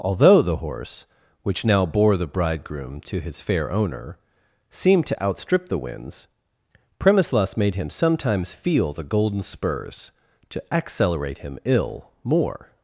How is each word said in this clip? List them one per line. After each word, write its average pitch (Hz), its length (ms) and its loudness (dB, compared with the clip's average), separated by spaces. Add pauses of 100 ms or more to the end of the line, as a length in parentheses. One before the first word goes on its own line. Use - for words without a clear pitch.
Although 131 380 6
the 85 160 0
horse, 65 480 -10 (380)
which 98 200 -2
now 101 220 4
bore 104 320 4
the 85 100 -2
bridegroom 73 720 -4
to - 180 -6
his 76 200 -8
fair 82 320 -2
owner, 80 460 -4 (540)
seemed 180 360 4
to - 160 -4
outstrip 180 460 -2
the 90 100 -2
winds, 60 500 -10 (720)
Premislas 170 600 2
made 104 180 2
him 80 140 -4
sometimes 127 640 0
feel 104 400 0
the 80 100 -8
golden 104 380 0
spurs - 720 -6 (360)
to - 160 -8 (100)
accelerate 80 680 -2
him 69 240 -10
ill 82 480 -2 (120)
more. 120 460 -2 (140)